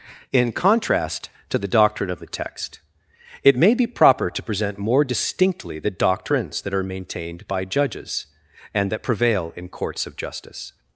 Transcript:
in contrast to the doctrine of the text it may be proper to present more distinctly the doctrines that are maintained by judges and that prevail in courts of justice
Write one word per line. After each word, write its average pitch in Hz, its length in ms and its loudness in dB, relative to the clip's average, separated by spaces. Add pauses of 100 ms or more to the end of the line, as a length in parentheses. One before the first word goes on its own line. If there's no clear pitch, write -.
(300)
in 123 200 4
contrast 113 760 0 (200)
to - 80 -2
the 101 100 -2
doctrine 107 420 2
of 90 100 -4
the 82 80 -12
text - 520 -10 (640)
it 135 140 6
may 180 160 6
be 233 140 0
proper 131 420 4
to - 140 -8
present 101 340 -2
more 113 260 2
distinctly 120 760 -2
the 76 120 -2
doctrines 95 720 0
that 95 120 -6
are 95 100 0
maintained 87 640 -8
by 95 180 -2
judges - 600 -4 (460)
and 101 180 0
that 107 120 -4
prevail 104 520 0
in 90 120 -10
courts - 380 -6
of 73 100 -12
justice - 580 -12 (220)